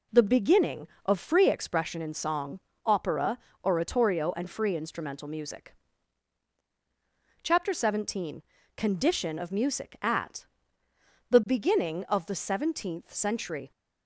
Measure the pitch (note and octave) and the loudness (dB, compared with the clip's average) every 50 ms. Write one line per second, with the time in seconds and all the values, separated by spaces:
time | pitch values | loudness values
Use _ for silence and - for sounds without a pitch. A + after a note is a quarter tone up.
0 | _ _ - A#3+ A3 G3 B3 B3+ G3+ G#3+ F4 G#4 E4+ D3+ C3 B2+ D#3 - _ _ | _ _ 4 4 6 6 2 2 6 6 6 6 6 2 -4 -8 -12 -18 _ _
1 | _ - G3+ F#3 - - D4+ F4+ G4 C#4 - - - - - D#3+ E3 - - E3 | _ 0 0 0 0 0 4 4 4 4 2 0 -6 -4 -2 -4 -2 -2 -6 -6
2 | E3 D#3 D#3 - - D#3 D#3 D3 C#3+ C#3+ D3+ F#3+ _ _ _ _ _ A3 G#3+ G3+ | -6 -6 -8 -6 -4 -2 -2 -2 -4 -6 -10 -14 _ _ _ _ _ 0 0 2
3 | - F#3+ D#3+ D3 C#3 F#3 A#3+ - _ _ _ _ - G3 F3+ E3 E3+ - - B3+ | 2 -2 -2 0 0 -2 -2 -6 _ _ _ _ -2 0 0 0 0 0 0 2
4 | A#3+ G#3 F#3 E3 D3+ D#3+ - - F3 F3 - - A3 G#3 F#3 D#3 D#3 D#3+ - - | 2 2 2 2 0 -2 -2 -4 -8 -8 -4 -2 -2 -2 -2 -2 -6 -6 -8 -8
5 | D#3 D3 C#3 - - D3 D#3 D#3 D3+ C#3+ - - _ - - _ _ _ _ _ | -8 -8 -8 -10 -10 -8 -8 -8 -8 -10 -12 -14 _ -20 -20 _ _ _ _ _
6 | _ _ _ _ _ _ _ _ _ _ _ _ _ _ _ _ _ _ _ _ | _ _ _ _ _ _ _ _ _ _ _ _ _ _ _ _ _ _ _ _
7 | _ _ _ _ _ _ _ _ - - E4 F4 F4 - F4+ - - G#3+ G3+ G#3 | _ _ _ _ _ _ _ _ 0 2 2 2 2 -2 -2 0 0 0 0 0
8 | G#3 - - G3+ F3 D3+ - - _ _ _ _ _ _ _ - A3+ G#3 G3 E3+ | -4 -4 -6 -6 -6 -6 -8 -12 _ _ _ _ _ _ _ -2 0 0 0 2
9 | A#3 D4+ F4+ - - E3 D#3 D#3 F3 E3+ F#3+ G3+ B3 C#4+ - - - _ - _ | 2 2 2 0 -4 -4 -4 -4 -6 -4 -2 0 0 0 -2 -4 -10 _ -10 _
10 | - A3+ A#3 C#3+ E2+ - - - - _ _ _ _ _ _ _ _ _ _ _ | -2 0 0 0 -2 -4 -12 -18 -20 _ _ _ _ _ _ _ _ _ _ _
11 | _ _ _ _ _ _ A#3+ A#3+ G#3+ F#3+ C4 A3+ G3+ D#4+ A4 F#4+ G3 D#3+ D#3+ F3 | _ _ _ _ _ _ 4 4 6 4 -2 0 2 2 2 2 2 0 -4 -6
12 | G3 - G#3 G3 E3 - G3 - - - G3 G3+ C#4+ E4 D#4 - - F#3+ E3 F3 | -2 0 -2 -2 0 -4 -8 -6 -2 -2 -2 0 0 -2 -4 -4 -6 -6 -6 -6
13 | - - - - - G#3 A3+ A3+ - - E3 C#3+ B2+ C3+ _ _ _ _ _ _ | -10 -12 -6 -2 -2 -2 -2 -2 -4 -6 -8 -8 -8 -12 _ _ _ _ _ _
14 | _ | _